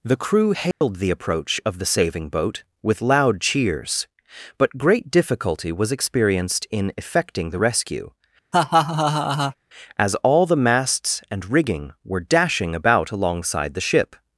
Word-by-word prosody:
The 130 +3 +1
crew 210 0 +2
hailed 155 - -1
the 95 -2 -1
approach 80 -2 -2
of 105 -4 -3
the 95 - -6
saving 80 -3 0
boat - - -4 0.2
with 110 0 -1
loud 130 -6 +3
cheers, - - 0 0.5
but - - +1
great 200 - +2
difficulty 125 - 0
was 110 +5 -2
experienced 100 -9 0
in 100 -3 -3
effecting 95 - -3
the 90 - -6
rescue, 115 +2 -1 1.9
as 100 -2 +2
all 160 +8 +4
the 170 -1 +3
masts 130 0 +2
and 95 0 -8
rigging 80 - 0
were 95 0 -4
dashing 145 - +1
about 115 +10 +3
alongside 85 -4 -3
the - - -3
ship. - - +2
110 Hz, 140 wpm, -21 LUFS, 90-140 Hz, 1.9 s, all